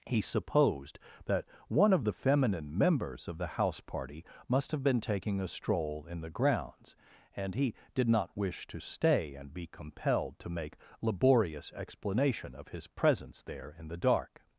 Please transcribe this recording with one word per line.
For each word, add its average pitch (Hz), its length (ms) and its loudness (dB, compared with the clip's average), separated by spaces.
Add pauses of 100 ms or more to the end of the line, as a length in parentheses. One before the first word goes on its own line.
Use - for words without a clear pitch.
He 117 140 2
supposed 101 760 0 (280)
that 98 200 0 (220)
one 196 260 4
of 143 120 2
the 104 100 2
feminine 104 640 2
members 107 520 2
of 82 100 -6
the 87 100 -2
house 95 320 0
party 73 440 -8 (240)
must 135 240 0
have 143 100 -2
been 131 180 4
taking 101 400 0
a 92 80 -2
stroll 78 580 -2
in 85 160 -6
the 80 80 -6
grounds, 104 680 -2 (400)
and 98 180 -4
he 127 200 0 (200)
did 123 140 2
not 107 280 2
wish 98 320 -2
to 85 120 -10
stay 92 560 0
and 71 160 -12
be 87 140 -6
compelled 78 760 -4
to 87 100 -8
make 82 280 -6 (240)
laborious 104 720 2
explanation 98 840 -2
of - 140 -12
his - 180 -10
presence 98 540 0
there 71 360 -10
in 80 100 -10
the 85 100 -6
dark. 104 440 0 (160)